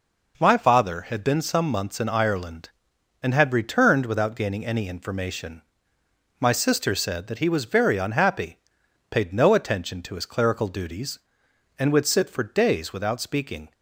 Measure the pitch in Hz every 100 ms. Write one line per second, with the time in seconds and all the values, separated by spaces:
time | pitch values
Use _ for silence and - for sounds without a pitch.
0 | _ _ _ _ 165 - - 123 98 85
1 | - 113 117 151 - 170 165 104 101 -
2 | 110 110 110 98 85 82 - _ _ _
3 | _ _ 131 131 147 123 - - 254 139
4 | 120 107 107 110 104 101 113 113 95 90
5 | - 95 92 - 80 80 _ _ _ _
6 | _ _ _ _ 123 117 - 247 - 98
7 | - 87 101 113 170 165 117 220 233 101
8 | 98 113 190 - 85 - _ _ _ _
9 | _ 120 92 98 160 214 - 101 - 92
10 | - 90 - - 117 107 104 98 85 87
11 | 139 - _ _ _ _ _ - 135 147
12 | - - - - 110 - 233 92 82 98
13 | 101 123 - 143 135 78 78 _